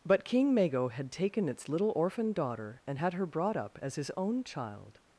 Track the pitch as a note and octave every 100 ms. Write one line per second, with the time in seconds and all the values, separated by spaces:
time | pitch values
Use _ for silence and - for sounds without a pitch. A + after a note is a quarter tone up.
0 | E3 F#3+ - B3 C#4 B3 F3+ C3 B2+ A#2
1 | C3+ - G3 A3 E3 A#2 - D#3+ G#3+ F#3
2 | E3+ - A3 G3 C3+ A2+ G#2+ A#2 - C#3
3 | F3 F3+ F#3 D#3 F#3+ F#3 G#2 - C#3 D3+
4 | C#3 - F#3+ B3+ B3 - A2+ G2+ G2+ -
5 | _